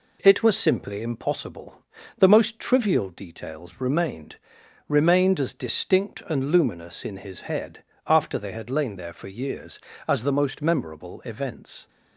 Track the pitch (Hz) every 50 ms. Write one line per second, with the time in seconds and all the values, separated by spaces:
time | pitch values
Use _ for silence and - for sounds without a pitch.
0 | _ _ _ _ - 196 196 - - 226 196 - - 165 127 101 - 107 101 104
1 | 113 117 117 113 - 147 147 - - 95 85 - - - - - _ _ _ -
2 | - - - _ 196 185 202 226 220 - - _ - - 254 262 214 208 165 123
3 | 98 95 87 - 98 87 82 - - 82 80 78 85 - - - 131 127 143 170
4 | 175 143 87 80 78 - - _ _ _ _ - _ _ _ _ _ _ 147 147
5 | 156 170 180 185 185 190 190 147 135 117 - _ - 117 - - - _ 185 185
6 | 202 - - - - - 160 139 131 143 165 180 151 120 90 85 85 87 - -
7 | - 113 98 92 - 98 92 - - - 160 127 80 - - - _ _ _ _
8 | _ - 160 160 156 - - 113 101 98 92 113 110 110 131 151 147 117 101 90
9 | 87 85 85 - - 98 98 113 131 139 110 73 76 85 - - - - - -
10 | - - 147 120 113 143 139 143 143 135 - - 147 160 170 147 85 80 78 78
11 | 90 87 95 - - 123 104 107 139 127 - 69 - - - - - _ _ _
12 | _ _ _